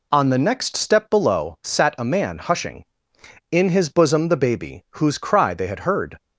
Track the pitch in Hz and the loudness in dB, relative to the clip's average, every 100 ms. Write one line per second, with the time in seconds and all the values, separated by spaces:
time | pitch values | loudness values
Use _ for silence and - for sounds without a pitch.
0 | _ 147 135 127 165 254 - - - 214 | _ 2 2 2 0 -2 -6 -6 2 0
1 | - 214 127 90 78 - - - 151 - | 2 2 2 0 -4 -10 -6 0 0 0
2 | 120 185 123 85 - 175 - 60 - _ | -4 -2 -4 -8 -4 -4 -4 -12 -20 _
3 | _ _ - - _ 170 190 185 156 170 | _ _ -20 -20 _ 0 2 2 2 2
4 | 156 156 165 160 127 113 71 67 _ - | 4 2 0 0 0 -2 -6 -14 _ -2
5 | 156 139 - 208 120 90 92 95 - 190 | -2 -2 0 2 2 -2 -6 -4 -4 -4
6 | 82 - _ | -4 -12 _